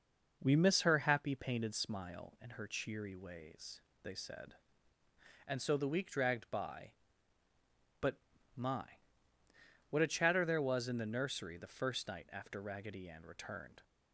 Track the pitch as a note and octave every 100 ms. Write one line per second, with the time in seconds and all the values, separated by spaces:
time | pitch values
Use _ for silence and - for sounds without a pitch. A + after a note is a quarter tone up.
0 | _ _ _ _ C3 D3 F#3 F#3 E3+ D3+
1 | D3+ C#3+ C#3 C#3 - A#2+ A2+ - - G2+
2 | F2+ F2 F2+ _ A#2+ A#2 G#2 - - G#2+
3 | G#2 F#2 F#2 F2 D#2 - - - _ _
4 | - F#2 - - - - _ _ _ _
5 | _ _ - - - C3+ - C#3+ C#3 E3
6 | F#3+ C#3+ B2+ A#2+ - G#2+ E2 - F#2+ _
7 | _ _ _ _ _ _ _ _ _ _
8 | C#3+ - _ _ _ - B2+ B2+ - -
9 | _ _ _ _ _ - - _ _ D3
10 | D#3+ - E3+ F#3 E3 D#3+ C3+ B2+ A#2+ A#2+
11 | G#2+ A#2+ C#3 - F#2 F2 F#2+ - C3 B2
12 | - F2+ - G2 - G#2 G2+ G2 G#2 G2
13 | F2+ D#2+ E2 E2+ - F#2+ C2 - _ _
14 | _